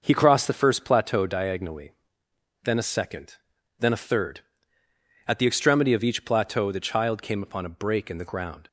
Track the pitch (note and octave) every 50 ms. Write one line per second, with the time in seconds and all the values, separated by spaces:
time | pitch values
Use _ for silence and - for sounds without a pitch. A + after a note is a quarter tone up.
0 | _ - F#3+ - C#3+ D3 C#3 C3+ - - C3 - - C3+ B2 - - - C3 A2+
1 | G#2 - - G#2+ F#2+ F#2 G2 F#2 F#2+ F#2+ F#2 F2+ F#2 E2 D#2+ D2+ D2 D2 _ _
2 | _ _ _ _ _ _ _ _ _ _ _ _ _ B2 A#2 A#2 G#2+ - - A2+
3 | G#2+ - - D2+ D2 - - _ _ _ _ _ _ _ _ _ A#2+ A#2+ A#2 -
4 | - - B2 A2 F#2 C#2+ C2+ - _ _ _ _ _ _ _ _ _ _ _ _
5 | _ _ _ _ _ - A#2 - B2+ A#2+ - - - D3+ C#3+ C#3+ C#3+ C3 A#2+ G#2
6 | A2 B2 A2+ - _ - A#2 A2 G#2 - - A#2+ G#2 G2+ F#2+ F#2+ - - - A2
7 | A2+ A#2 A2+ G#2+ - - G#2+ G2+ G2 _ - F#2+ F2+ E2 E2+ _ G2+ G#2 A2 G#2+
8 | - - F2 E2 F2 - - F#2 F2+ F2 D2 D2 D#2 -